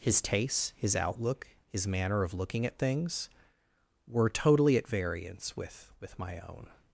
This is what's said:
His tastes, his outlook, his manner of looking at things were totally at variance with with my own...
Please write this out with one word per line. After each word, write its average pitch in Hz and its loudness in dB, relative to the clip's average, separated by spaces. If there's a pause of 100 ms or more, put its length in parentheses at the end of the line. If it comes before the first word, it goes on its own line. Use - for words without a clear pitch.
His - 4
tastes, - 0
his 101 0
outlook, 113 -2 (220)
his 95 -4
manner 95 0
of 87 -4
looking 95 -2
at - -6
things 143 -2 (800)
were 117 2
totally 147 6
at 113 0
variance 90 -4
with - -12
with - -14
my 90 -8
own... 87 -16 (240)